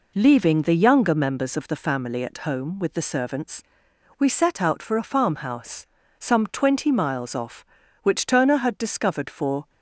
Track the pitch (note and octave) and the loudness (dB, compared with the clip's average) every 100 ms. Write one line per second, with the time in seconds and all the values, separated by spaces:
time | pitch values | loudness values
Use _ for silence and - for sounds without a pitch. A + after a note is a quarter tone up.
0 | _ G3 B3 C#4 E3+ D#3 D3+ E3+ A3 C#4 | _ 2 6 6 6 2 2 4 6 4
1 | G3 D#3 C3+ C3+ C3 D#3 - - E3 C#3 | 4 0 0 -2 -4 -6 -6 -6 -2 -2
2 | A#2+ B2 B2 - D#3+ C3 C#3 G3 E3+ - | -4 -6 -6 -8 -6 -4 -6 -6 -6 -6
3 | D#3 C#3+ B2 C3+ - - _ _ _ _ | -6 -6 -4 -6 -8 -14 _ _ _ _
4 | _ _ C#4 - E4+ - F3 - - A3+ | _ _ -2 2 -2 0 -2 -2 -4 -4
5 | - C4+ A#3 D3 C#3 A#2+ - - - _ | -2 0 0 -2 -6 -8 -10 -18 -20 _
6 | _ _ - A#3 G#3+ - C#4 C#4 D4+ A#3+ | _ _ 0 0 0 0 0 2 0 0
7 | D3 C3 B2 C3+ A#2 - _ _ _ _ | 0 -4 -6 -6 -8 -12 _ _ _ _
8 | G3 G3 - B3+ C4 D4 B3 - A3+ - | -2 -2 2 2 4 2 0 -4 -8 -2
9 | G#3 - - - C#3+ C#3 D3 _ | -2 -2 -8 -4 -4 -4 -8 _